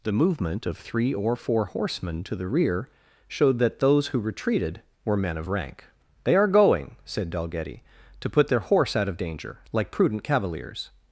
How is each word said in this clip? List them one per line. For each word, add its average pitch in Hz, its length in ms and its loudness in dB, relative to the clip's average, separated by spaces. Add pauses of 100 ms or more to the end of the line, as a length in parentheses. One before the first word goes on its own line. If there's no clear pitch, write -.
The 110 80 -2
movement 107 540 0
of 98 120 -4
three 120 360 -2
or 110 220 -2
four 113 300 0
horsemen 90 640 -4
to - 100 -6
the 92 120 -6
rear 113 420 0 (380)
showed 135 320 2
that 117 200 2
those 143 280 4
who 127 120 -2
retreated 107 640 -2 (220)
were 104 140 0
men 90 200 0
of 82 120 -6
rank. 92 380 -6 (380)
"They 135 120 4
are 202 120 4
going," 180 560 4
said 92 260 -6
Dalgetty, 82 520 -6 (380)
"to 120 100 -4
put 143 180 4
their 123 120 2
horse 151 360 2
out 101 140 2
of 87 80 -6
danger, 82 420 -8 (120)
like 107 200 -2
prudent 107 320 0
cavaliers. 92 680 -4 (200)